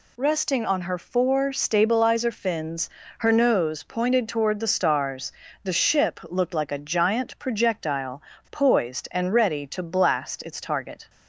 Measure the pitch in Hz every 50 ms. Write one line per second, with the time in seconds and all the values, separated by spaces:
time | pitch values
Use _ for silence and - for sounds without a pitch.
0 | _ _ _ - 254 294 311 302 - - 277 247 226 - 196 185 180 180 180 180
1 | - _ - 240 254 262 262 269 277 277 269 - - - - 208 214 214 226 226
2 | 226 226 233 226 226 240 226 - - 185 170 160 160 160 165 165 - - - -
3 | - - - _ - 226 226 226 240 240 233 190 165 156 156 - - _ - 226
4 | 233 247 254 254 233 214 - 226 220 214 214 208 226 220 - - - 165 151 147
5 | 139 135 135 131 - - - - - - - _ _ 190 170 - - - - 302
6 | 233 175 - - - - 180 185 180 - - 160 151 - 147 143 147 147 175 175
7 | 170 185 214 240 254 - - _ - 262 233 202 233 233 214 _ - 160 143 139
8 | 135 131 131 147 - - - - _ _ - - 277 269 214 151 120 123 131 -
9 | - - - 180 180 180 202 240 226 180 156 147 143 139 - - 175 165 170 185
10 | 185 151 131 123 151 - - - - - - - - - 156 135 123 135 123 -
11 | - _ _ _ _